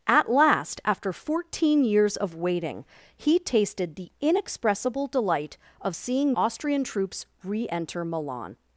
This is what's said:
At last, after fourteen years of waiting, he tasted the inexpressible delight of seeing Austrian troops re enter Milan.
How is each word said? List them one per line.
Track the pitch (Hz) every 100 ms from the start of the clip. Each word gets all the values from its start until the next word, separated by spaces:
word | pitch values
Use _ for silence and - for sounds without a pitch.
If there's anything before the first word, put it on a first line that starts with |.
| -
At | 254 -
last, | 262 302 160 156 -
after | - 202 196
fourteen | 170 - 320 330 - 311 302
years | 247 208 208 -
of | 185
waiting, | 165 175 175 160 98 - - - _
he | 294 339
tasted | - 226 202 - 180
the | 151 180 _
inexpressible | 294 349 - - 220 202 254 269 277
delight | 269 202 151 151 - - _
of | -
seeing | 170 - 254 285
Austrian | 226 214 - 294 285
troops | 254 202 190 - - _
re | 185 214 233
enter | 170 165 175
Milan. | 170 165 147 123 90 113 _